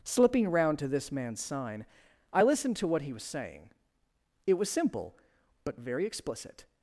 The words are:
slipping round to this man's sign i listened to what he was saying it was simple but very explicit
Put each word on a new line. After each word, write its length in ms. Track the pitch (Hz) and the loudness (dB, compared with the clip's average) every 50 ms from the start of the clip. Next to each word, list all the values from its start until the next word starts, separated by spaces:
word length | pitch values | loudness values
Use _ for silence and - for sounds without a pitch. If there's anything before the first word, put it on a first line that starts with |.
| - | -8
slipping 440 | - - 247 247 240 262 254 220 185 | 0 4 6 6 6 6 4 2 4
round 300 | 165 170 165 156 151 147 | 4 4 4 4 2 0
to 80 | 147 | 0
this 240 | 135 139 139 - - | -2 -2 -2 -2 -4
man's 300 | 139 139 127 117 110 - | -6 -4 -4 -6 -6 -8
sign 440 | - - 147 139 131 123 123 107 - _ _ - _ _ _ _ _ _ - | -8 -6 -6 -6 -6 -6 -8 -10 -12 _ _ -20 _ _ _ _ _ _ 4
i 100 | 180 | 6
listened 340 | 208 262 302 277 - 262 220 - | 6 6 6 2 0 -2 -2 0
to 100 | 202 165 | 0 0
what 140 | 165 156 | 0 0
he 100 | 143 143 | -2 -4
was 120 | 123 107 - | -10 -10 -10
saying 460 | - - 147 117 85 71 73 80 107 _ _ _ _ _ _ _ _ _ _ _ _ _ _ _ | -8 -8 -8 -8 -8 -12 -16 -20 -20 _ _ _ _ _ _ _ _ _ _ _ _ _ _ _
it 80 | - 190 | 0 0
was 160 | 175 202 - | 0 0 -2
simple 480 | - 311 339 240 - 104 82 87 - _ _ _ _ _ _ _ _ _ _ | -2 0 -2 0 -2 -4 -10 -10 -14 _ _ _ _ _ _ _ _ _ _
but 140 | 147 - - | -10 -10 -8
very 280 | 117 127 123 143 190 | -8 -6 -4 -4 -4
explicit 580 | 220 - - - 147 113 - - - - - - _ _ _ | -4 -6 -8 -8 -8 -8 -8 -12 -16 -20 -20 -20 _ _ _